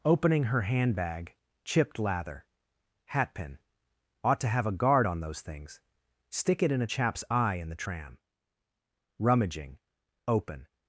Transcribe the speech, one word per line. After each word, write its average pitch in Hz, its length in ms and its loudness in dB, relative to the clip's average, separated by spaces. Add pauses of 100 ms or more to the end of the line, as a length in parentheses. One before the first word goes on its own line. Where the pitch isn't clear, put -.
Opening 160 420 4
her 120 160 0
handbag, 92 720 -2 (280)
chipped - 360 0
lather. 87 480 -4 (580)
Hatpin: 85 540 -4 (640)
ought 123 160 2
to 127 80 -2
have 113 180 0
a 107 60 0
guard 123 360 4
on 87 140 -2
those 78 220 -8
things. 76 400 -14 (480)
Stick - 340 0
it 151 80 2
in 131 100 2
a 117 60 0
chap's 117 460 -2
eye 117 240 2
in 85 140 -6
the 82 140 -8
tram. 78 380 -8 (1040)
Rummaging. 87 580 2 (480)
Open. 82 400 -2 (220)